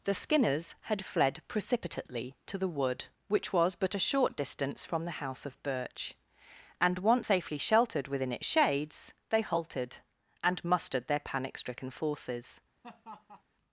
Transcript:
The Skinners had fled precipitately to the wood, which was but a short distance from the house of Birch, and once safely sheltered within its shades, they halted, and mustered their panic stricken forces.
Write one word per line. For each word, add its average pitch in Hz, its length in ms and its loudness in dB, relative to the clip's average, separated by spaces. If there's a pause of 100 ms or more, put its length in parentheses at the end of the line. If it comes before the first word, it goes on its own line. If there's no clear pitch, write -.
The - 120 0
Skinners 170 640 2
had 196 240 -2
fled 139 420 2
precipitately - 880 -4 (120)
to - 100 -6
the 185 100 0
wood, 135 380 0 (220)
which - 260 0
was 180 220 4
but - 180 0
a 196 140 0
short 277 280 2
distance - 480 -2
from 165 220 -2
the 170 160 -6
house 131 240 -6
of - 160 -10
Birch, - 540 -6 (640)
and 180 180 4
once 220 320 4
safely 175 360 0
sheltered 214 500 4
within 131 240 0
its - 140 -4
shades, 151 680 0 (160)
they 220 120 2
halted, 160 560 -4 (440)
and 180 220 0
mustered 170 420 0
their 147 140 0
panic - 400 -4
stricken 131 320 -6
forces. 139 680 -6 (1120)